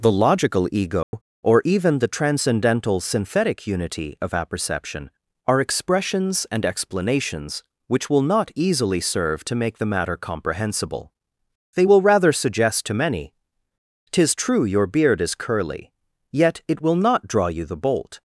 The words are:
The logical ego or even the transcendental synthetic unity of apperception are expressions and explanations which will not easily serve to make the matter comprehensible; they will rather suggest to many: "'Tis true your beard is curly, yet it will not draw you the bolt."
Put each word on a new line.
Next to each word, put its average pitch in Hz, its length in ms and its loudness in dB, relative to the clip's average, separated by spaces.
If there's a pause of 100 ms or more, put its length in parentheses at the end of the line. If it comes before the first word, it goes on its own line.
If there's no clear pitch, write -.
The 117 100 4
logical 104 600 2
ego 92 500 -4 (220)
or 113 200 6
even 175 360 2
the 120 80 2
transcendental 117 920 0
synthetic 170 680 -2
unity 85 520 -6
of 92 140 -4
apperception 80 800 -6 (340)
are 131 160 4
expressions 190 880 -2
and 110 160 -2
explanations 90 960 -4 (220)
which - 240 -2
will 143 140 4
not 185 320 0
easily 123 440 0
serve 80 460 -2
to 120 100 -4
make 117 220 -4
the 113 80 -4
matter 90 320 -2
comprehensible; 80 960 -6 (600)
they 180 100 4
will 196 180 8
rather 190 300 6
suggest 113 540 0
to - 80 -4
many: 107 400 -4 (800)
"'Tis 165 240 2
true 247 260 0
your 101 240 2
beard 117 340 2
is 85 140 -2
curly, 92 560 -6 (400)
yet 160 380 0
it 156 120 -2
will 160 140 2
not 208 320 0
draw 92 220 0
you 82 160 -6
the 80 100 -8
bolt." 98 460 -4 (160)